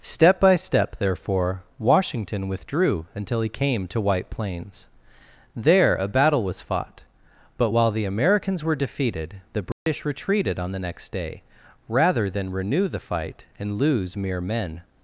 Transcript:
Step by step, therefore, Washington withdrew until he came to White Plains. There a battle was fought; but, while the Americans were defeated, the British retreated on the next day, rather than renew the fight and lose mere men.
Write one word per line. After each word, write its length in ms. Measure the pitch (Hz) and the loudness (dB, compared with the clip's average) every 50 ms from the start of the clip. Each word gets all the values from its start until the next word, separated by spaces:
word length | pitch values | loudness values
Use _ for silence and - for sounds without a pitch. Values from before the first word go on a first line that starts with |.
| - | -4
Step 360 | - - - 160 175 190 - | -6 2 6 6 6 6 6
by 160 | 196 190 185 | 6 6 6
step, 400 | 165 - - - 113 95 - - | 4 2 0 2 2 2 0 -2
therefore, 640 | - 104 98 92 - - - 98 92 90 90 92 92 - _ _ | -2 0 0 0 -2 -2 -2 0 2 2 0 -2 -4 -10 _ _
Washington 720 | - 107 113 147 185 185 - - 120 104 - 110 98 95 | -2 2 4 4 4 4 0 -4 -6 -4 -4 -4 -4 -2
withdrew 580 | 95 95 - - - - 156 185 156 104 82 78 - _ | -4 -4 -6 -6 -4 -2 0 2 2 0 -2 -4 -8 _
until 260 | 107 101 - 123 113 | -8 -4 -2 -2 -2
he 80 | 113 107 | -2 -4
came 360 | - - 139 143 131 104 92 | -2 -2 0 0 0 -2 -4
to 140 | 90 - 117 | -2 -2 0
White 300 | 101 101 98 92 - - | 0 2 0 0 -2 -6
Plains. 580 | - - 110 98 90 85 90 101 - - - _ _ - _ - - - - - - - - _ _ | -6 -6 -4 -4 -4 -6 -8 -12 -14 -18 -20 _ _ -20 _ -20 -20 -20 -20 -20 -20 -20 -20 _ _
There 400 | 120 107 147 180 196 160 113 90 | 0 4 4 6 6 6 4 4
a 100 | 85 95 | 2 0
battle 380 | 104 101 131 139 156 151 127 104 | 0 2 2 4 4 4 2 0
was 160 | 92 87 - | -2 -4 -6
fought; 420 | - - 98 87 - - - - - _ _ _ _ _ _ _ - _ _ | -4 -2 -2 -2 -2 -6 -12 -20 -20 _ _ _ _ _ _ _ -20 _ _
but, 140 | - 120 110 | 0 0 2
while 220 | 110 117 117 117 | 4 2 2 2
the 140 | 104 110 104 | 2 0 -2
Americans 580 | 98 95 107 127 175 208 202 - 196 190 165 | -2 0 0 2 2 2 2 0 -2 -4 -2
were 120 | 147 160 156 | -2 -2 -2
defeated, 600 | 139 139 123 - - 139 117 92 80 80 78 101 95 - _ - | -2 -4 -6 -2 -2 -2 -2 -2 -4 -8 -8 -10 -18 -18 _ -6
the 80 | 107 | -6
British 420 | 92 - - _ _ 160 147 - - | -4 -4 -10 _ _ -4 -4 -2 -4
retreated 540 | 147 139 - - - 202 214 160 104 87 90 | -6 -6 -6 -2 -2 0 0 0 0 -2 -2
on 140 | 90 92 | -4 -4
the 60 | 98 95 | -4 -4
next 340 | 92 87 85 - - - | -4 -6 -6 -8 -12 -8
day, 320 | - 95 85 78 82 - _ _ - - - - - _ _ - | -6 -6 -6 -6 -8 -12 _ _ -20 -20 -20 -20 -20 _ _ -2
rather 400 | 110 127 151 180 160 123 104 98 | 0 2 2 2 2 0 -2 0
than 240 | 90 101 95 95 | -2 -2 -4 -2
renew 360 | 92 95 95 98 127 175 202 175 | -4 -4 -2 0 0 0 0 -2
the 100 | 117 92 | -4 -6
fight 480 | - - - 82 80 92 - - - _ _ - | -6 -4 -4 -4 -4 -6 -10 -14 -20 _ _ -8
and 200 | 101 104 101 104 | -6 -6 -2 0
lose 400 | 135 156 147 110 92 90 - | 0 2 2 0 -2 -4 -4
mere 240 | 101 98 95 92 90 | -4 -4 -2 -2 -2
men. 400 | 87 95 113 117 101 82 80 85 - _ _ _ | -2 -2 -2 -4 -4 -6 -8 -10 -14 _ _ _